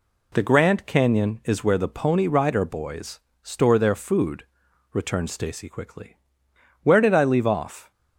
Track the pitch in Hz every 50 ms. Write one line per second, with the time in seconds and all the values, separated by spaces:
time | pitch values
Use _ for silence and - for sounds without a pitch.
0 | _ _ _ _ _ _ - 120 98 - 131 143 156 180 202 196 - - - 147
1 | 131 123 117 107 104 104 110 - _ - 110 - - 107 98 92 92 - _ -
2 | - 151 165 185 190 180 147 139 139 151 135 104 92 82 - 80 76 71 78 82
3 | - - - _ _ _ _ _ _ - - - 135 120 117 110 110 107 101 -
4 | - - 196 202 101 78 73 - - _ _ _ _ _ _ _ _ _ - 101
5 | - - - 92 85 82 - - 95 82 - - - 85 - - 76 - - -
6 | - - _ _ _ _ _ _ _ _ _ _ _ _ _ _ _ 143 170 214
7 | 220 220 190 160 147 135 131 127 113 117 107 82 73 - - - - _ _ _
8 | _ _ _